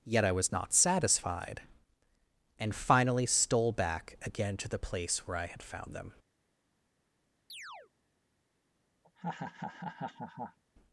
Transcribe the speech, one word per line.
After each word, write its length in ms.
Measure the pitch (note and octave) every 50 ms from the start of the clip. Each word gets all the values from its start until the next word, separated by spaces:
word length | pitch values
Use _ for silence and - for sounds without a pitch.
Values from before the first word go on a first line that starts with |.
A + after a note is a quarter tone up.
| _
Yet 220 | A2+ A2 A2+ G#2
I 60 | F#2+
was 200 | F#2 F#2 F2+ -
not 220 | - F2+ F#2 - -
satisfied, 880 | - - F3+ F#3 F#3 C#3+ G2+ - - - G2 F2 E2+ - - A2 - - - - - _ _ _ _ _ _ _ _ _ _ _ _ _ _ _ -
and 140 | A2 G#2+ G2
finally 540 | - - - C3+ B2+ B2 B2+ B2 B2 B2
stole 440 | - - - - - C3 A#2 A2+ A#2
back 460 | G#2+ - F#2 E2+ E2 E2 - - - - -
again 340 | A2 - - G#2 G2+ G2
to 120 | F#2+ - -
the 100 | -
place 500 | G2 - - - F#2 F2 - - - -
where 100 | - F2+
I 100 | E2+ F2
had 160 | F2 - - -
found 300 | - - E2+ - F2+ F2+
them. 200 | F2+ F#2 G2 - - _ _ _ _ _ _ _ _ _ _ _ _ _ _ _ _ _ _ _ _ _ _ _ _ _ _ B5+ - - - A5+ F#5 B4 _ _ _ _ _ _ _ _ _ _ _ _ _ _ _ _ _ _ _ _ _ _ _ _ _ _ _ - F3 - - C#3 - - - - - - - E3+ - - - C3+ B2 - - A#2+ - - - B2 - _ _ _ _ _ - _ _